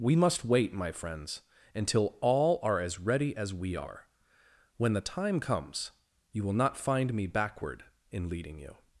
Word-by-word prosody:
We 125 +7 +5
must 175 +1 +5
wait, 120 -4 +4
my 90 -4 -3
friends, 80 -2 -8 0.3
until 105 0 +2
all 145 +8 +5
are 105 -3 +3
as 90 +1 -4
ready 135 +8 +1
as 100 -2 -4
we 90 0 -4
are; - - -9 0.7
when 115 -1 +3
the 100 - +2
time 185 - -1
comes - - -3 0.4
you 105 - -3
will 100 0 -1
not 130 +6 +3
find 130 -2 +1
me 105 -3 -1
backward 105 +3 -3 0.3
in 90 -3 -5
leading 85 -3 -8
you." 70 -2 -16
105 Hz, 175 wpm, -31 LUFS, 90-130 Hz, 0.7 s, We